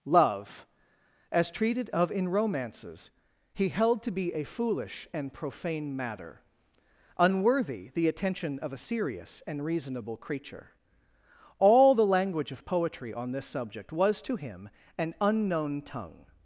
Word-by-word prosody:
Love, 135 - +3 0.7
as 170 0 +2
treated 230 +6 -1
of 175 +1 +2
in 190 -2 -1
romances, 180 - -3 0.4
he 195 -1 +1
held 225 +4 +2
to 235 0 -4
be 185 -2 -3
a 155 - -3
foolish 230 - -4
and 140 -4 -5
profane 150 -1 -5
matter, 120 -6 -7 0.8
unworthy 190 - +3
the 165 +1 +2
attention 175 -3 -2
of 150 -2 -7
a 135 - -9
serious 230 -3 -5
and 145 -2 -6
reasonable 130 -8 -4
creature. 145 +3 -9 0.9
All 255 +7 +10
the 225 -4 +5
language 185 -6 +1
of 130 - -12
poetry 165 - -2
on 120 +2 -6
this 135 +1 -5
subject 110 -1 -8
was 195 +6 +2
to 255 - -3
him 105 - -12 0.3
an 165 -1 -2
unknown 175 -9 +1
tongue. 120 - -12
165 Hz, 140 wpm, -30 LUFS, 135-195 Hz, 0.9 s, All